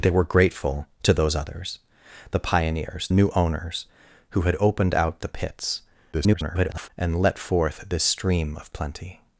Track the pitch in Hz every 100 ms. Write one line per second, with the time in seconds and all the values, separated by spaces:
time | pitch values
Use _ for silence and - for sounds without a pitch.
0 | 92 90 85 92 92 - 69 71 - _
1 | - 80 78 76 73 - 87 - _ _
2 | - - - - - 87 80 80 78 82
3 | - 92 101 92 85 80 85 - - _
4 | - - _ 98 85 - 104 104 92 82
5 | 82 - - - - - - - _ _
6 | _ 78 101 104 73 87 90 - - -
7 | 90 85 92 - - 90 78 - 98 87
8 | - - 95 87 78 78 - - 73 -
9 | 90 - _